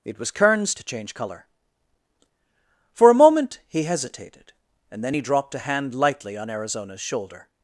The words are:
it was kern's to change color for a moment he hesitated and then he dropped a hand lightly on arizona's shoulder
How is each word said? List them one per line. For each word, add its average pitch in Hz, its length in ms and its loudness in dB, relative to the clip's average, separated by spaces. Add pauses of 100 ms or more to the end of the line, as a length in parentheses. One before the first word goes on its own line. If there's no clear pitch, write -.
it 107 140 -12
was 117 140 -8
kern's 208 420 2
to - 100 -10
change 110 300 -12
color 95 340 -12 (1500)
for 233 180 8
a 240 40 6
moment 302 540 6
he 160 140 -2
hesitated - 720 -8 (380)
and 110 140 -8
then 135 100 -2
he 147 80 -2
dropped 139 320 -2
a 131 60 -8
hand 139 340 -6
lightly 127 440 -2
on 110 120 -10
arizona's 107 520 -8
shoulder 95 480 -10 (140)